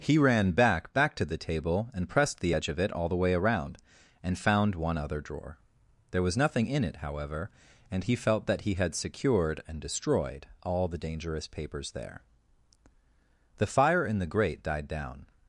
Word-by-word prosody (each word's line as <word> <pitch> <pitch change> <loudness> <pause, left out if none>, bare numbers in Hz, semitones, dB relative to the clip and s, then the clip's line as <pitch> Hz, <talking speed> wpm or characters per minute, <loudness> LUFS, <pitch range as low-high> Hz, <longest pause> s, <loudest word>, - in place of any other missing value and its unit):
He 145 +2 +4
ran 115 - +5
back - - +4
back - - +4
to - - 0
the - - -5
table 85 +8 -2
and 90 -3 -4
pressed 145 0 +3
the 85 -2 +1
edge 80 - 0
of - - -5
it - - +2
all 85 -1 -3
the 90 0 0
way 90 0 +4
around, 85 - +1 0.5
and 90 0 -2
found 105 +1 +3
one 85 0 -2
other 75 -1 -4
drawer. 70 - -12 0.5
There 90 - +1
was 90 +5 0
nothing 135 -6 +3
in 135 -4 +1
it, - - -7
however, 75 +1 -7 0.4
and 95 -1 -3
he 120 - +3
felt 110 -2 +1
that - - 0
he 100 -3 -1
had 90 -4 -1
secured 80 -3 0
and 80 -2 -10
destroyed 70 -1 -2 0.2
all 90 0 0
the 85 0 -9
dangerous 80 0 -6
papers 75 -2 -8
there. - - -11 1.3
The - - +1
fire 160 +7 +5
in 110 -2 -1
the 85 -5 -5
grate - - +1
died 75 -2 -4
down. 70 -4 -8
90 Hz, 190 wpm, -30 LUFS, 80-105 Hz, 1.3 s, ran